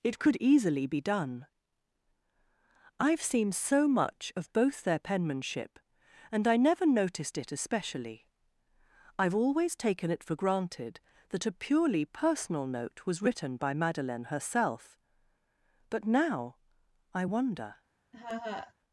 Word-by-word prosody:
It 230 0 0
could 300 -1 +4
easily 185 - +5
be 150 0 -2
done. 145 -11 -3 1.5
I've 310 +4 +3
seen 220 -6 +2
so 280 +10 +3
much 260 -6 +1
of 180 -4 -7
both 255 +5 +2
their 165 -4 +2
penmanship, 160 -8 -3 0.5
and 215 +1 +1
I 230 - +6
never 325 +10 +5
noticed 195 - +2
it 145 -3 -7
especially. 130 - -5 0.9
I've 190 0 +2
always 280 +10 +2
taken 190 -7 -1
it 170 - -2
for 160 - -4
granted 180 - -2 0.3
that 195 +3 -3
a - - 0
purely 280 - +2
personal 185 - -1
note 120 +6 -8
was 175 -3 -2
written 150 - -1
by 140 +2 -1
Madeleine 140 -7 -2
herself. 150 - -2 0.9
But 225 -1 -4
now, 230 - +1 0.5
I 185 0 -2
wonder." 195 - -2
190 Hz, 125 wpm, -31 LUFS, 145-245 Hz, 1.5 s, I